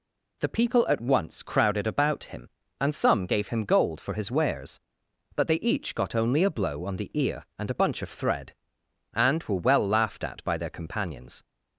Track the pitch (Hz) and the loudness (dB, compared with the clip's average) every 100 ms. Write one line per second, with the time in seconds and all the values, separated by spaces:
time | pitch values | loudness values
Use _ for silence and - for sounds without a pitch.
0 | _ _ _ _ 143 - 240 247 - 143 | _ _ _ _ -2 2 4 4 2 0
1 | 120 123 80 - - 143 110 104 104 107 | 2 2 2 -6 -2 2 2 2 0 0
2 | 147 - - 62 60 _ _ _ 143 - | 0 -2 -8 -12 -14 _ _ _ -2 2
3 | 359 120 92 110 104 113 104 196 110 78 | 4 4 2 0 0 -2 2 4 2 -2
4 | - 98 95 131 143 71 69 - _ _ | -4 -4 -2 0 0 -2 -6 -10 _ _
5 | _ _ _ - 139 160 - 170 - - | _ _ _ -2 2 2 2 0 -2 -4
6 | 98 117 113 143 190 131 85 73 92 92 | -2 0 2 2 2 0 -2 -2 -4 -4
7 | 104 151 120 65 - - 104 127 190 - | -4 0 -2 -2 -12 -8 -4 0 0 0
8 | - - 127 73 67 _ _ _ _ _ | -8 -2 -2 -2 -6 _ _ _ _ _
9 | _ - 123 156 - 95 117 139 101 107 | _ 0 2 2 0 0 4 4 4 2
10 | 110 - 69 - - 82 82 - 80 110 | 0 -2 -8 -6 -4 -2 -4 -6 -6 -4
11 | 95 64 64 - _ _ _ | -4 -6 -10 -12 _ _ _